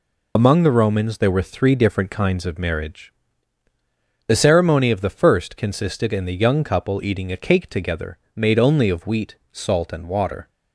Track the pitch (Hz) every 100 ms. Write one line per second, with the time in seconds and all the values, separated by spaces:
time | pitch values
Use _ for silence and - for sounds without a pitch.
0 | _ _ _ 117 127 165 165 120 110 107
1 | 110 107 101 92 92 - 135 131 110 -
2 | 92 - 98 92 87 80 85 78 78 -
3 | - _ _ _ _ _ _ _ _ _
4 | _ _ - 113 147 170 175 143 123 104
5 | 98 - 175 98 - - 104 - 98 -
6 | 113 104 90 90 113 147 151 92 - 98
7 | 101 95 92 92 - 180 - - 87 82
8 | - - _ - 110 110 123 156 107 85
9 | - 110 101 _ _ - - 92 82 80
10 | 85 101 92 - - _ _